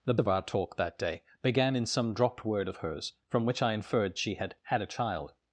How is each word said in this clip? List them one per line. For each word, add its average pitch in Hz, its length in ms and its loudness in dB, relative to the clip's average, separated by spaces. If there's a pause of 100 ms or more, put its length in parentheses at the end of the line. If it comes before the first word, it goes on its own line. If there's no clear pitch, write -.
The 123 140 2
of 117 80 2
our 95 140 4
talk 92 340 -2
that 87 240 -2
day 80 240 -4 (200)
began 131 340 4
in 117 80 0
some 117 280 0
dropped 120 320 2
word 101 220 0
of 90 100 -6
hers - 360 -6 (160)
from 117 160 2
which 123 180 0
I 117 80 2
inferred 107 480 0
she 101 160 -2
had 95 280 -6
had 117 180 -2
a 98 60 -4
child. 95 460 -4 (200)